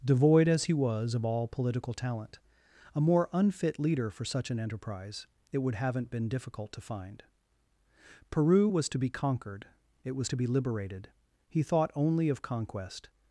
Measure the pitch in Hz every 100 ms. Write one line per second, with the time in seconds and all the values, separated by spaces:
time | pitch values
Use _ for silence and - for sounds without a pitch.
0 | 127 127 147 160 165 160 - 156 127 110
1 | 117 117 113 113 117 - 123 120 123 113
2 | 127 117 107 - _ _ _ - - 147
3 | 156 175 170 175 202 - 160 - 151 147
4 | 113 - 117 131 - 120 110 110 - 95
5 | 101 107 - _ _ 139 131 107 131 123
6 | 120 120 113 127 - - 107 - - 104
7 | 92 104 _ _ _ _ _ _ _ _
8 | - - _ 160 151 190 208 180 139 135
9 | 127 - 139 127 104 101 - _ _ _
10 | 127 135 120 131 120 131 127 110 95 95
11 | 107 _ _ _ _ 160 147 165 160 147
12 | 151 165 160 131 - 117 107 104 92 -
13 | - _ _